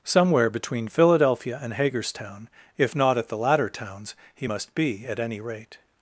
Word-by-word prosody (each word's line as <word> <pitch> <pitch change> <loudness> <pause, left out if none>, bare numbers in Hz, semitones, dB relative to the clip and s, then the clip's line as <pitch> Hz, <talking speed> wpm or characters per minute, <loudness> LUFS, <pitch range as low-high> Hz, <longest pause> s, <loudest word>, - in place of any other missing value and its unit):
Somewhere 175 -11 +4
between 115 0 -5
Philadelphia 140 -4 +3
and 120 -3 -8
Hagerstown, 115 -5 -4 0.3
if - - +1
not 130 -3 +3
at 115 - -3
the 110 - -6
latter 145 +7 +2
towns, 105 -2 -12 0.2
he 130 - -6
must 105 - -6
be, 130 -8 -2
at - - -6
any 115 -3 -5
rate. 110 -1 -12
120 Hz, 170 wpm, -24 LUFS, 110-140 Hz, 0.3 s, Somewhere